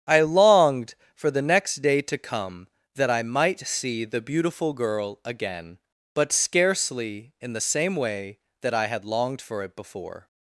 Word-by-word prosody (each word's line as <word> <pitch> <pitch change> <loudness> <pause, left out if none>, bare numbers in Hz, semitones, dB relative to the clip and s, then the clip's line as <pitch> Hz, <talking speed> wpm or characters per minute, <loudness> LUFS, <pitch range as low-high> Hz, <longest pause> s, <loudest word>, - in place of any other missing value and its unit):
I 155 +1 +7
longed 155 - +6 0.2
for 150 - -1
the 140 -1 -1
next 175 -1 +2
day 140 0 +3
to 145 - -4
come 95 -7 -8 0.3
that 135 -2 +1
I 115 -1 +1
might 140 +10 0
see 115 -3 -3
the 115 +2 -5
beautiful 160 +4 -2
girl 105 -5 -4
again, 90 -7 -8 0.4
but 150 0 +1
scarcely 130 - +1
in 120 -1 -10
the 110 - -6
same 170 +6 +1
way 100 -1 -5 0.2
that 125 - -3
I 110 -2 +1
had 110 -3 -6
longed 120 +4 -3
for 100 - -8
it 95 -1 -13
before. - - -14
125 Hz, 165 wpm, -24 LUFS, 110-150 Hz, 0.4 s, I